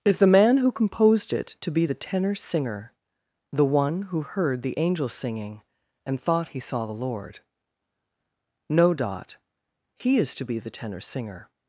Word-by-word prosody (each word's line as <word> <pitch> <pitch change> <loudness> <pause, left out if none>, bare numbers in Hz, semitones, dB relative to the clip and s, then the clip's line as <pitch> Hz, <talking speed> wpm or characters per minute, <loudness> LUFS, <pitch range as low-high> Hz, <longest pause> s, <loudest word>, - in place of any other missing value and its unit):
Is 200 -4 +4
the 200 - +7
man 200 +7 +8
who 255 -1 +3
composed 220 -1 +3
it - - -4
to 180 - -4
be 165 +1 +2
the 140 - 0
tenor 190 +5 -2
singer, 120 - -4 0.6
the 145 +1 +4
one 145 +6 +1
who 175 -5 -4
heard 145 -5 -2
the 130 -1 -4
angels 160 -6 0
singing, 110 -4 -7 0.4
and 135 -1 -4
thought 165 +2 0
he 135 - -8
saw 120 -2 -4
the 110 +3 -8
Lord?"" 115 -6 -7 1.3
No, 170 +3 +5
Dot: 100 - -6 0.6
he 260 +2 +1
is 225 - +1
to 135 - -5
be 120 -2 -4
the 115 0 -9
tenor 100 -6 -8
singer." 105 -9 -9
145 Hz, 170 wpm, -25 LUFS, 120-190 Hz, 1.3 s, man